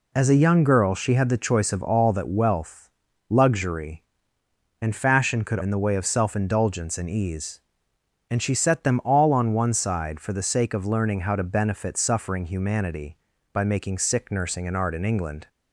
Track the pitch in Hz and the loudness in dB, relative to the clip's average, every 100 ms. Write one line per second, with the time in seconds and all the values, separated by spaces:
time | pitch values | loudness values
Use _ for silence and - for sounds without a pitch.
0 | _ 131 131 143 160 170 143 127 98 95 | _ 0 4 6 6 4 6 4 4 0
1 | - 127 127 123 - 117 104 98 - 113 | 0 2 2 0 2 2 2 -2 0 2
2 | 113 98 69 98 113 87 80 - _ _ | 2 0 -2 0 2 0 -6 -16 _ _
3 | _ _ _ 113 135 104 92 82 78 80 | _ _ _ 4 4 2 -4 -6 -8 -14
4 | _ _ _ _ _ _ _ _ 113 - | _ _ _ _ _ _ _ _ -6 -2
5 | 135 135 127 117 107 104 92 101 104 98 | 2 2 2 -2 -2 -2 -2 0 0 0
6 | 92 120 110 110 95 110 110 90 82 - | -2 0 0 0 0 2 0 -2 -8 -6
7 | 87 107 95 78 - - _ _ _ _ | -4 -4 -4 -6 -10 -14 _ _ _ _
8 | _ _ _ 120 - 131 165 165 139 123 | _ _ _ -4 -2 0 0 0 2 0
9 | 120 139 156 131 117 110 117 110 101 87 | 2 4 4 4 2 2 0 0 -2 -4
10 | 80 78 - 98 - 127 117 104 98 110 | -4 -6 -6 -4 -2 -2 0 -2 -2 0
11 | 110 98 90 101 90 104 107 98 95 - | 0 -2 -2 -2 0 0 0 -2 -6 -4
12 | - 113 - 92 85 95 98 107 92 78 | -2 -2 -2 -6 -4 -4 -2 -2 -2 -6
13 | 73 - _ _ _ 104 101 101 - 92 | -10 -16 _ _ _ -2 0 0 -2 -4
14 | - 120 - 101 87 - 87 95 92 82 | -2 -2 -2 -4 -4 -4 -4 -2 -2 -2
15 | 101 113 82 76 - _ _ | -2 -2 -4 -8 -16 _ _